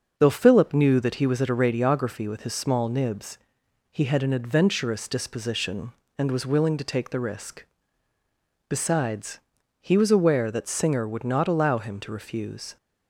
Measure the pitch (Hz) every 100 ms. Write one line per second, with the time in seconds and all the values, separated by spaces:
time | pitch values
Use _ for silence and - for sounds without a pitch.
0 | _ _ 147 - 247 240 151 143 143 131
1 | 120 - 135 123 131 123 123 117 127 143
2 | 123 - 104 107 117 - - 123 117 127
3 | 127 101 - - _ _ _ _ _ -
4 | 131 143 135 131 120 151 196 - 120 107
5 | - 127 - 120 110 107 - 95 120 _
6 | _ - 139 127 131 147 160 151 139 131
7 | 123 131 120 95 - - _ _ _ _
8 | _ _ _ _ _ _ _ 143 - 165
9 | 120 107 - - _ _ _ _ - 190
10 | 214 214 170 139 113 110 - - 160 135
11 | 110 113 123 131 165 160 151 120 107 98
12 | 104 110 - 117 107 107 - - _ _